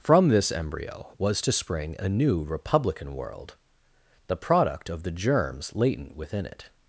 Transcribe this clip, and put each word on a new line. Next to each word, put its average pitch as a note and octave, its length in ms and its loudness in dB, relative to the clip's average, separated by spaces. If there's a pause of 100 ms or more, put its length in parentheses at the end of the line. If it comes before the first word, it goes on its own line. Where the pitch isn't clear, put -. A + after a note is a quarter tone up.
From E3+ 280 6
this G#2 220 4
embryo - 680 -8
was G2+ 240 0
to C3 100 0
spring D#2+ 480 -4
a F#2+ 80 -2
new G2+ 380 2
republican D#2+ 680 -2
world, - 420 -12 (720)
the F#2 100 -2
product D3 500 2
of E2 160 -8
the F2+ 80 -4
germs F2 640 -2
latent A#2 400 0
within F2+ 300 -6
it. - 240 -16 (180)